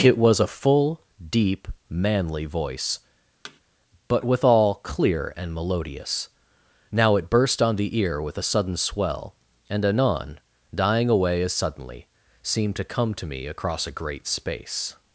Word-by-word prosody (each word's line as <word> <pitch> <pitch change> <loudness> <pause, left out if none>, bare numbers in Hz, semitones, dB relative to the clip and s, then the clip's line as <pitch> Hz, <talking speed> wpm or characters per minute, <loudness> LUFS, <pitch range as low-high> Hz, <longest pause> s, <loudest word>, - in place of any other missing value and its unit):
It 125 -2 +8
was 115 -1 +6
a - - +4
full, 145 +3 +2 0.3
deep, 100 -3 +1 0.2
manly 85 -3 -1
voice, 75 - -3 1.1
but - - +1
withal 120 -5 +5
clear - - -1
and 85 -2 -7
melodious. 80 -3 -4 0.6
Now 110 -1 +5
it 90 -3 -3
burst 120 +3 +4
on 115 -2 +3
the 105 +3 -2
ear 85 -8 0
with 75 - -7
a - - 0
sudden 95 -4 0
swell, - - -2 0.3
and 105 +1 -1
anon, 100 - +1 0.3
dying 115 +5 +2
away 90 -4 +3
as 90 - 0
suddenly, - - -5 0.3
seemed 105 -2 -1
to 95 - -3
come 115 +2 -1
to 90 - -8
me 65 -3 -8
across - - -4
a - - -11
great 75 -4 -7
space. - - -3
100 Hz, 145 wpm, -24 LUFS, 85-115 Hz, 1.1 s, It